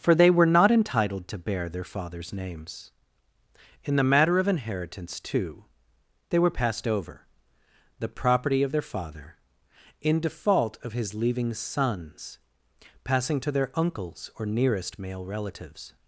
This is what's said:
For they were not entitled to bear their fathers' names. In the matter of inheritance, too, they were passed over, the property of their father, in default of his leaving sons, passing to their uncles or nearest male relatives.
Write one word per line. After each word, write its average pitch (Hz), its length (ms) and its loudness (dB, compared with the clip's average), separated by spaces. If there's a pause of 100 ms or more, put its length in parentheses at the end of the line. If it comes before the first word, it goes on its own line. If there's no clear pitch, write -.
For 170 140 6
they 175 160 8
were 170 160 6
not 175 240 6
entitled 107 560 2
to 104 100 -8
bear 90 320 -4
their 87 140 -6
fathers' 85 500 -8
names. 90 580 -10 (920)
In 143 140 0
the 135 60 4
matter 151 360 4
of 185 80 0
inheritance, 101 720 -4
too, 101 460 -4 (640)
they 175 80 2
were 175 100 4
passed 123 380 -2
over, 104 400 -4 (720)
the 113 100 -4
property 131 540 0
of 135 100 -2
their 151 120 -2
father, 78 560 -10 (600)
in 156 200 2
default 156 640 0
of 113 80 -6
his 107 220 -4
leaving 117 380 0
sons, 107 880 -4 (640)
passing 131 380 0
to 147 100 -2
their 135 240 0
uncles 160 600 -4
or 110 100 -4
nearest 110 540 -2
male 95 240 -8
relatives. 95 680 -10 (160)